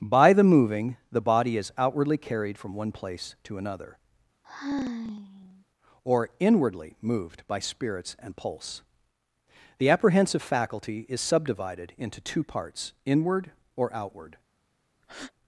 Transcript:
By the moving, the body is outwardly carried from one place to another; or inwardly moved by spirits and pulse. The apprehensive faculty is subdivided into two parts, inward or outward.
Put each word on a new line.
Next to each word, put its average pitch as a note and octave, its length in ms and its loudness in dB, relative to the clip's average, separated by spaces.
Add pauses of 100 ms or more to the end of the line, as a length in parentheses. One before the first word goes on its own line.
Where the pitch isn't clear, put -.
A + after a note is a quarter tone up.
By C3 300 8
the G3+ 100 6
moving, A#2+ 540 4 (140)
the A#2 100 -2
body A2+ 360 2
is G2 200 -6
outwardly C#3+ 400 0
carried G#2 400 -6
from G2 180 -12
one G#2+ 160 -6
place - 540 -12
to G#2 140 -12
another; G2 400 -10 (2000)
or A#2+ 340 0
inwardly B2 640 2
moved G#2+ 460 -4
by G2+ 100 -2
spirits G2 600 -8
and G2+ 160 -14
pulse. - 460 -10 (960)
The C3+ 120 4
apprehensive F3+ 500 4
faculty A2+ 680 -4
is B2 120 -6
subdivided F#2+ 800 -2
into A#2 220 -8
two - 240 -4
parts, - 480 -10 (120)
inward E3+ 460 0 (240)
or B2 180 -2
outward. F#2 440 -10 (1120)